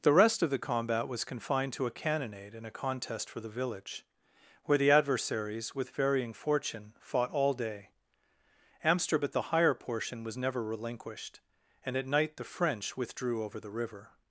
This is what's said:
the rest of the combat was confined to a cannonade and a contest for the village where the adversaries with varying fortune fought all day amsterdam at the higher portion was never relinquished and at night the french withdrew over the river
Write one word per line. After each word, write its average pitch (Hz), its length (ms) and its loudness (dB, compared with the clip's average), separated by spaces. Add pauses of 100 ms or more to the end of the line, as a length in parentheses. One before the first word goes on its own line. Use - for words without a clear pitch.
the 147 100 8
rest 208 280 8
of 160 80 2
the 135 80 2
combat 117 500 0
was 123 160 -6
confined 131 500 -2
to 135 120 -2
a 120 60 -2
cannonade 110 640 -4
and 113 100 -12
a 110 60 -8
contest 131 580 -4
for - 100 -8
the 110 100 -8
village 110 540 -6 (600)
where 143 160 4
the 139 100 6
adversaries 120 880 2
with 135 160 -4
varying 135 420 0
fortune 113 680 -4
fought 127 300 0
all 139 240 2
day 110 360 -6 (960)
amsterdam 160 420 4
at 131 60 -4
the 123 100 2 (120)
higher 165 220 6
portion 113 480 -6
was 113 120 -6
never 127 280 0
relinquished 113 760 -8 (460)
and 127 100 -4
at 131 120 -2
night 151 300 0
the 131 60 -8
french 131 540 -2
withdrew 120 460 -2
over 107 160 -6
the 104 100 -10
river 107 420 -8 (200)